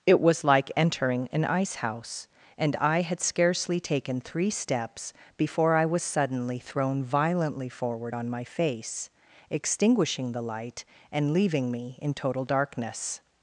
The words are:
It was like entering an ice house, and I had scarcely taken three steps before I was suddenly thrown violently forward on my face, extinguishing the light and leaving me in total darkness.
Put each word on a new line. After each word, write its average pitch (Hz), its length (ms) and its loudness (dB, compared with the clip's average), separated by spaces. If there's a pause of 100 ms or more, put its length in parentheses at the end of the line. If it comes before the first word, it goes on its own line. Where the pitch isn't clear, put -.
It 185 140 8
was 165 240 4
like 139 320 4
entering 131 560 2
an 151 140 2
ice 185 300 -2
house, - 520 -8 (300)
and 151 200 0
I 156 240 2
had 175 200 -4
scarcely 175 580 0
taken 135 400 -2
three 170 300 -2
steps - 640 -6 (240)
before 160 380 2
I 160 100 4
was 165 180 0
suddenly 127 540 -2
thrown 135 460 -2
violently 143 680 0
forward 117 460 -4
on 120 160 -4
my 120 160 -6
face, - 680 -4 (400)
extinguishing 156 840 2
the 120 80 -4
light 117 440 -8 (260)
and 147 220 0
leaving 156 380 2
me 123 300 -8
in 147 140 -2
total 131 300 -2
darkness. 135 760 -2 (220)